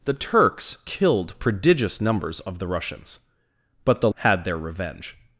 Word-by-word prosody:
The 140 - +1
Turks 140 - +2
killed - - 0
prodigious 115 - +2
numbers 105 -7 -1
of 90 +3 -10
the 95 - -6
Russians, 90 -2 -5 0.7
but - - +3
the - - +5
had 90 -3 +3
their 85 -2 -3
revenge. 80 0 -9
95 Hz, 145 wpm, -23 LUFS, 85-110 Hz, 0.7 s, the